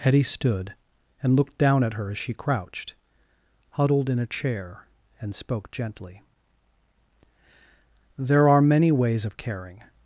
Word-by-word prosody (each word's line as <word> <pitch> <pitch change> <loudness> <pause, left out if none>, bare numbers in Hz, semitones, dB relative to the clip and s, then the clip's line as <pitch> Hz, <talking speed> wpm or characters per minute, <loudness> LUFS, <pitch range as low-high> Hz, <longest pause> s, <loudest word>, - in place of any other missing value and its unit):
Hetty 135 +2 +4
stood 100 -8 -2 0.5
and 130 -1 +4
looked 140 +1 0
down 135 -2 +4
at 110 -2 -2
her 105 -2 -7
as 100 - -8
she 120 - -5
crouched 130 -6 -5 0.8
huddled 140 -1 +1
in 125 -2 0
a 120 - -2
chair, 110 -7 -6 0.3
and 105 -2 -8
spoke 105 -1 -7
gently. 105 -5 -10 1.9
"There 145 +2 +5
are 145 0 +7
many 150 +3 +5
ways 120 -6 +1
of 105 - -8
caring. 95 -3 -10
125 Hz, 135 wpm, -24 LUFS, 105-140 Hz, 1.9 s, are